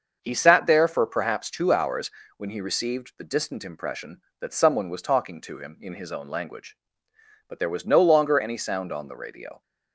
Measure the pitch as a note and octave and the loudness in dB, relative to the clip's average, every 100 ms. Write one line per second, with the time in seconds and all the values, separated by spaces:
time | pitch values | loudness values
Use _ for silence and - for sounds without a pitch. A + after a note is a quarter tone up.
0 | _ _ - B2 E3 E3+ D#3 D#3 D#3+ - | _ _ -8 4 6 6 6 4 4 2
1 | A2+ A2+ G#2 G#2+ - - F3+ G2+ D2 C2 | 0 0 0 -2 -4 -2 2 2 2 -4
2 | - - - _ G2+ G#2+ F#2+ - A#2+ B2 | -8 -14 -20 _ -8 -6 -6 -4 -4 -6
3 | B2 _ E2 D3 - A#2+ F#2 D#2+ D2+ C2 | -8 _ -4 -4 -4 -10 -10 -8 -8 -8
4 | D2+ F2+ _ _ E2 - D#3+ B2+ F#2 F2+ | -12 -18 _ _ -10 4 4 4 -4 -6
5 | - C3 - E2 - D2 C#2+ F2 G2+ F2+ | 0 0 0 -14 -14 -12 -12 -12 -12 -10
6 | E2+ D#2 C#2+ D#2+ E2+ A1+ - _ _ _ | -8 -10 -6 -6 -6 -12 -18 _ _ _
7 | _ _ _ _ _ - F2 E2+ G2 D3+ | _ _ _ _ _ -4 -2 -2 4 4
8 | F3+ D#3 D3 C#3+ A2+ A#2 - F#2+ F#2 D2+ | 6 6 4 0 0 -6 -4 -4 -4 -8
9 | C#2 B1 A#1 A#1+ G1+ - _ _ _ | -8 -12 -12 -12 -14 -16 _ _ _